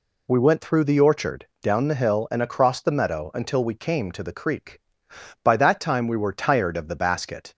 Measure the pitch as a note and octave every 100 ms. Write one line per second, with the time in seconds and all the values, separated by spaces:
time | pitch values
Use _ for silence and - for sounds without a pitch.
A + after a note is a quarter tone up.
0 | _ _ - B2+ C3+ D#3 - D#3+ C#3+ C#3+
1 | C#3+ D3+ F2 C2 - _ G#2 G#2 D3 C#3
2 | A#2+ G#2 A2+ A#2+ A#2+ - B2+ C3 - C#3+
3 | F#2+ D#2+ D2+ B2 A#2 C3 A#2 A2 - E3
4 | F#2+ F2 F2 - D#3+ C3 - - _ _
5 | _ - - - - A2+ C#3+ G3+ E3 B2+
6 | A#2 A2+ G#2 - - C3+ F2+ E2+ D#2 D#2+
7 | F2+ F2+ - E2+ -